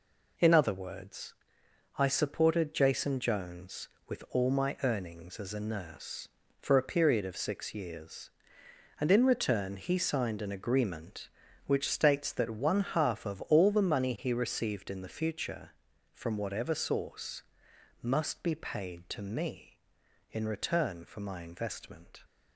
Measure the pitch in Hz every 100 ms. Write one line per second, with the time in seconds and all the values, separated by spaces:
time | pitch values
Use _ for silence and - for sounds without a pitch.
0 | _ _ _ _ 170 165 120 95 92 92
1 | 98 - - _ _ _ _ _ _ -
2 | 139 - 143 - 160 165 156 - 139 131
3 | 143 135 - 104 90 87 92 - - _
4 | - - - 127 127 139 135 139 131 107
5 | 90 82 87 - 95 104 107 107 85 76
6 | - - - _ _ _ - 139 - 170
7 | 160 117 92 - - 98 - 107 90 80
8 | 80 - - _ _ - - - - -
9 | 151 208 254 247 - 110 95 95 - 180
10 | - 139 120 104 104 98 117 131 110 80
11 | 82 - - _ - - - 139 - -
12 | 151 143 - - 117 107 143 196 190 170
13 | 139 104 104 98 - 156 196 208 190 139
14 | 127 117 127 120 120 - 110 101 - 95
15 | 92 - 160 156 - 85 85 _ _ _
16 | _ - 120 107 101 101 135 156 - 123
17 | 85 - - - _ _ _ - _ _
18 | 120 139 156 - 170 156 - 110 92 87
19 | - - 98 117 165 90 - _ _ _
20 | _ _ _ 117 110 107 - 170 127 85
21 | 82 - 101 90 85 85 113 - - 85
22 | 87 - - _ _